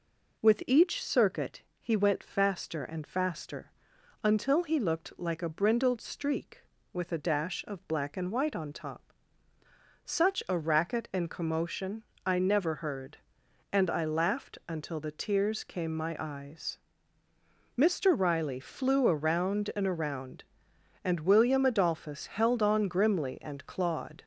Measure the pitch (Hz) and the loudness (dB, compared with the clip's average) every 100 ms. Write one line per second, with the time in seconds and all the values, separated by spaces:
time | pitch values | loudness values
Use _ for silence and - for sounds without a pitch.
0 | _ _ _ _ 220 208 - 269 370 - | _ _ _ _ 4 4 4 4 4 0
1 | - 262 202 - 139 - _ _ - 214 | 0 4 4 2 -6 -8 _ _ -2 2
2 | 202 - - - 196 185 - 156 - 160 | 4 2 -2 0 0 0 -6 -6 -6 -6
3 | 147 185 185 160 - 147 - _ _ _ | -4 -2 -2 -4 -10 -12 -12 _ _ _
4 | _ _ 214 214 - 302 339 311 196 165 | _ _ 0 2 2 2 2 0 0 -2
5 | - - 175 160 165 160 202 233 254 240 | -6 -8 -6 -4 -6 0 2 4 2 0
6 | - - 285 247 - - _ _ _ 180 | -8 -6 -2 -2 -6 -20 _ _ _ -6
7 | 170 165 170 147 165 - - 202 _ 156 | -4 -2 0 0 -2 -8 -10 -12 _ -2
8 | 143 - 180 226 302 180 151 143 143 127 | -2 -4 -4 -2 -2 -4 -8 -8 -12 -12
9 | _ _ _ _ _ _ _ _ _ _ | _ _ _ _ _ _ _ _ _ _
10 | - - 359 - - 180 156 156 175 233 | -12 0 0 0 -4 -2 2 0 2 -4
11 | - 190 170 - 165 160 170 - 190 220 | -2 -4 -4 -4 -2 -2 -2 -4 -6 -6
12 | _ _ - 180 185 208 180 151 156 135 | _ _ -2 0 2 2 0 -4 -4 -6
13 | 135 - _ _ _ _ _ 202 180 170 | -10 -18 _ _ _ _ _ 0 2 0
14 | 156 156 170 254 - - - 160 - 160 | 0 2 0 -2 -6 -18 -8 -8 -6 -6
15 | 151 - - 202 202 220 - 180 165 160 | -6 -8 -2 0 0 -2 -8 -6 -4 -2
16 | 160 165 156 139 143 160 - - _ _ | -4 -4 -6 -8 -12 -12 -12 -12 _ _
17 | _ _ _ _ _ _ _ - 320 - | _ _ _ _ _ _ _ 2 2 4
18 | 392 240 185 165 156 127 - - 262 269 | 2 4 2 2 -2 -6 -10 -4 0 4
19 | 247 151 156 170 185 208 208 202 190 170 | 4 2 2 2 0 -2 -2 -2 -2 -2
20 | 151 135 131 139 - _ _ _ _ _ | -4 -4 -8 -14 -20 _ _ _ _ _
21 | 185 170 156 208 247 269 262 214 175 160 | -2 0 6 6 6 4 2 4 2 0
22 | - 143 - - 226 240 208 214 202 180 | -6 -10 -10 0 2 2 2 2 0 2
23 | 220 190 135 - 139 143 - - 175 156 | 2 2 -2 -6 -8 -10 -8 -2 -2 -2
24 | 143 - | -6 -12